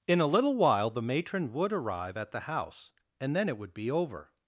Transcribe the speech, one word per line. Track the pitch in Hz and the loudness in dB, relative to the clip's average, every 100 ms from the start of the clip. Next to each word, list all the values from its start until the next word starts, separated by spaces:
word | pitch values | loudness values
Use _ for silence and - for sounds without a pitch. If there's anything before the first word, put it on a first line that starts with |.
| - | 2
In | 175 | 4
a | 151 | 4
little | 190 285 | 4 4
while | 254 160 101 110 | 4 6 6 2
the | 113 | 0
Matron | 113 139 175 196 139 | -2 -2 -2 -4 -4
would | 123 196 | -2 -2
arrive | 208 113 90 90 | -2 -2 -4 -4
at | 101 107 | -6 -6
the | 117 | -8
house | - 156 95 - - _ _ _ | -6 -6 -6 -12 -20 _ _ _
and | 135 | -2
then | 165 208 | 0 0
it | 110 | -4
would | 101 | -8
be | 107 110 | -6 -2
over. | 156 170 85 73 _ | -2 -2 -8 -14 _